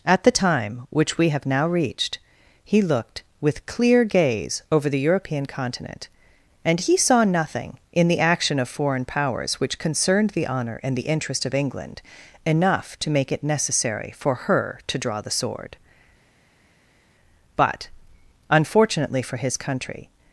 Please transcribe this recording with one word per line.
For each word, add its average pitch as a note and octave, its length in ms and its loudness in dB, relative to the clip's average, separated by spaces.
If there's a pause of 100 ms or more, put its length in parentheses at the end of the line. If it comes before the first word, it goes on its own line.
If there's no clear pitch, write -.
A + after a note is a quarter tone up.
At F3+ 180 4
the G3+ 80 8
time B2 580 0
which - 280 0
we E3+ 120 4
have D3 160 -2
now C#3 220 2
reached E3+ 500 -2 (460)
he G#3+ 180 2
looked D3+ 420 -2 (160)
with C#3+ 260 -2
clear A#3+ 380 4
gaze C3+ 680 0
over D3 180 2
the C#3 100 0
European D3 480 0
continent, - 640 -10 (560)
and E3+ 160 2
he F4 160 2
saw A#3+ 260 4
nothing D#3+ 560 -2 (140)
in E3+ 160 4
the E3+ 100 2
action D#3+ 400 2
of B2+ 100 -2
foreign C3+ 360 -2
Powers B2+ 500 -4
which - 240 -4
concerned F#3+ 520 2
the E3 160 -2
honor B2 360 -4
and C3+ 140 -2
the A#2+ 120 -4
interest D3 360 -2
of B2+ 100 -2
England B2+ 460 -4 (440)
enough E3 560 2
to D#3 100 -4
make C#3 220 0
it - 120 -6
necessary C#3 720 -2
for C3+ 180 0
her A#2+ 520 -2
to - 120 -6
draw G#2+ 220 -4
the - 100 -12
sword. - 460 -6 (1800)
But, - 320 0 (120)
unfortunately - 1200 0
for - 140 -8
his B2+ 200 -4
country - 520 -8 (240)